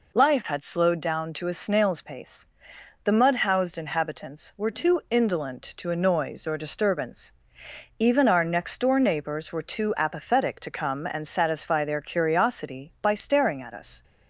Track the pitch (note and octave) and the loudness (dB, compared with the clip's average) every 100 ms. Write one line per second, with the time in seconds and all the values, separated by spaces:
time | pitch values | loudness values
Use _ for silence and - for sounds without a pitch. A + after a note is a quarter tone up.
0 | _ G#3 C#4+ C#4 - D3 - F3 E3+ E3+ | _ 4 4 4 0 -2 -2 2 2 2
1 | E3 D#3+ D#3+ D#3 F3+ F3 - G#3 G#3 E3 | -2 -4 -4 -6 -2 2 2 4 2 0
2 | - C3 - - - _ - - - _ | -8 -14 -8 -8 -8 _ -20 -20 -20 _
3 | - A3 B3+ B3 G#3 F#3+ F3+ F3 D#3 E3 | 0 4 4 2 0 0 0 -4 -4 -2
4 | D#3 D3+ C3+ D3+ - - G#3+ A3 F4 F4+ | -2 -6 -12 -10 -10 -4 -4 0 2 0
5 | _ A#3+ A3+ F3 C3+ B2+ - - F3 E3+ | _ 2 2 0 -4 -8 -14 -10 -4 0
6 | F#3 E3+ C3 C3+ D#3+ D#3 D#3 - G#3 D#3+ | 2 2 0 -4 -4 -4 -4 0 0 0
7 | A#2+ - - _ _ - - - - _ | -4 -4 -4 _ _ -20 -18 -18 -20 _
8 | A3+ B3 C4 F3+ E3 E3+ - - B3+ C4+ | 2 4 4 4 2 0 -2 0 2 4
9 | B3 D#3 D3+ D3 - E3 D#3 - G#3+ - | 2 0 -4 -8 -6 -8 -6 -2 -2 0
10 | D#3 D#3+ - C4 D#3 - D3+ - D3+ C3+ | -2 -4 0 2 2 -6 -12 -6 -4 -4
11 | E3 D#3 D#3 - E3 D#3 - D#3 D3 D3+ | -6 -2 0 2 0 0 0 0 0 -4
12 | - F3 D#3+ E3 A3+ A#3 - C3 C#3+ _ | -4 -2 2 2 2 0 -4 -12 -14 _
13 | G#3 G#3 - C#4 A#3+ C#3 A#2+ A2+ - - | 0 2 2 4 2 -2 -10 -8 -6 -6
14 | _ _ | _ _